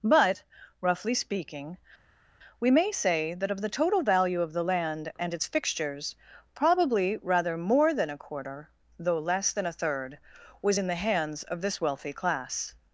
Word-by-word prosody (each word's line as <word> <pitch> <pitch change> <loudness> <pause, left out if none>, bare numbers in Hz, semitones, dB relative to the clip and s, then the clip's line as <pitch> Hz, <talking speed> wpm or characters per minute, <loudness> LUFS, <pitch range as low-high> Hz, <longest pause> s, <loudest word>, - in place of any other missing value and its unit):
But, 215 -6 +6 0.4
roughly 180 +6 +1
speaking, 170 -8 -4 0.8
we 245 +2 +3
may 330 +10 +5
say 170 - +1
that 195 +3 -3
of 200 0 -3
the 215 -1 -3
total 350 +7 +3
value 185 - +3
of 165 -2 -4
the 170 +1 -1
land 160 -3 -1
and 175 0 -3
its 170 -2 -1
fixtures, 150 - -2 0.4
probably 275 - +3
rather 175 -3 +1
more 260 - +4
than 170 - 0
a 145 - -8
quarter, 140 +1 -10 0.3
though 170 -1 0
less 180 +5 +1
than 200 -4 -2
a 170 0 -9
third, 140 -3 -3 0.4
was 200 0 +2
in 195 -2 -1
the 175 - 0
hands 170 -6 -1
of 175 - -6
this 200 -1 -3
wealthy 145 -1 -2
class. 180 0 -2
180 Hz, 165 wpm, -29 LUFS, 160-205 Hz, 0.8 s, But